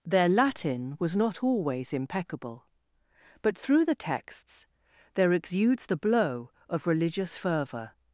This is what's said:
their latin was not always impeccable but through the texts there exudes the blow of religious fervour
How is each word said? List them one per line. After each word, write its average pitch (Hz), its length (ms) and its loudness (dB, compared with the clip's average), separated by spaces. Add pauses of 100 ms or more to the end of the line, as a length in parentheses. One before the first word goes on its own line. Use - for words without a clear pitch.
their 175 260 4
latin 143 680 0
was 170 160 -2
not 214 280 0
always 151 500 0
impeccable 135 720 -6 (760)
but 214 160 0
through 311 280 4
the 320 100 0
texts - 720 -8 (480)
there 185 180 4
exudes 196 560 0
the 175 120 -2
blow 156 560 -2 (180)
of 170 160 -4
religious 170 520 0
fervour 139 600 -4 (180)